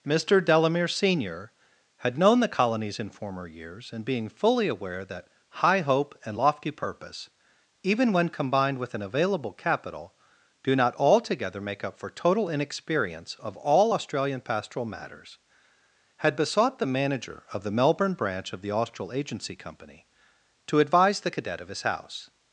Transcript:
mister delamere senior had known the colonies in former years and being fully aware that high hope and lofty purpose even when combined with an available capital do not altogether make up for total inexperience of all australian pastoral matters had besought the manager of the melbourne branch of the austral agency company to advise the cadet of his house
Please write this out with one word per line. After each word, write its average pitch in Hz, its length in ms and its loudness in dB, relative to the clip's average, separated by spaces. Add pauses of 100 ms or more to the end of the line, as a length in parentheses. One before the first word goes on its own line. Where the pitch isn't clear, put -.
mister 165 380 2
delamere 160 460 2
senior 113 640 -2 (460)
had 123 200 -2
known 208 220 6
the 233 80 2
colonies 110 520 0
in 104 120 -8
former 92 340 -10
years 82 480 -16
and 110 100 -10
being 113 260 -4
fully 226 380 2
aware 95 380 -6
that 92 220 -12 (220)
high 185 320 2
hope 139 440 0
and 104 140 -6
lofty 147 340 2
purpose - 600 -10 (520)
even 214 300 2
when 170 160 4
combined 135 500 0
with 123 160 -8
an 104 80 -6
available 135 500 -2
capital 90 600 -4 (480)
do 135 140 2
not 123 180 4
altogether 143 680 2
make 101 220 -6
up 101 140 -8
for 98 120 -10
total 190 400 0
inexperience 143 920 -4
of 98 160 -10
all 175 340 4
australian 139 540 -2
pastoral 117 420 -4
matters 87 540 -12 (800)
had 147 180 2
besought 208 420 2
the - 80 -2
manager 135 580 -2 (100)
of 98 100 -6
the 101 80 -4
melbourne 165 420 2
branch 95 380 -4
of 95 80 -12
the 101 120 -6
austral 110 420 -4
agency 127 420 -8
company 78 500 -18 (600)
to 151 140 2
advise 175 420 4
the 175 80 -4
cadet 104 340 -6
of 87 60 -14
his 98 160 -12
house - 480 -6 (220)